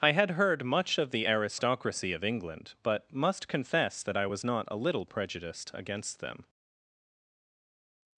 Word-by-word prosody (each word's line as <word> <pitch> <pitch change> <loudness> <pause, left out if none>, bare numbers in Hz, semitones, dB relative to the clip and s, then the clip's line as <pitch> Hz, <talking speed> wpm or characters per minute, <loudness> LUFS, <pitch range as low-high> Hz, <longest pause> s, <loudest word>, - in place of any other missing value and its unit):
I 150 0 +9
had 200 +2 +5
heard 175 -7 +3
much 180 +9 +3
of 135 - +1
the 115 -3 +2
aristocracy 110 -2 +1
of - - -5
England, 100 -7 -4
but 105 -1 -1
must 185 +8 0
confess 160 +1 +1
that 105 - -3
I 100 0 +2
was 100 +2 -4
not 120 -4 0
a - - -3
little - - 0
prejudiced 85 -2 -6
against - - -6
them. - - -9
120 Hz, 155 wpm, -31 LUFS, 100-155 Hz, -, I